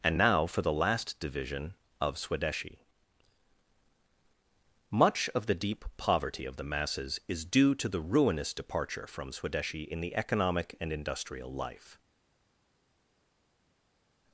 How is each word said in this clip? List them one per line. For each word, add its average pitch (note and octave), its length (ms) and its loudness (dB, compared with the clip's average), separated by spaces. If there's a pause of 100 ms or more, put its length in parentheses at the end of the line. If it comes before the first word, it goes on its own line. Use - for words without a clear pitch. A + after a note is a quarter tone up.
And E2 160 4
now F#2 300 6
for - 140 0
the E2 120 2
last F#2 460 0
division C#2 540 -4 (260)
of D2 160 0
Swadeshi, - 600 -4 (2250)
much C3+ 440 4
of G#2+ 100 2
the G2+ 100 4
deep G2+ 300 -4 (120)
poverty D#2 500 2
of C2 100 -8
the C#2 80 -8
masses D2 640 -4
is E2 160 -4
due C3+ 300 6
to A#2 160 -2
the F#2 100 0
ruinous F2 540 2
departure - 520 -4
from C2+ 260 -8
Swadeshi D2+ 580 -4
in E2 140 -4
the F2 140 -4
economic F#2 640 0
and D#2+ 120 -2
industrial C2+ 600 -6
life. C2 460 -8 (2250)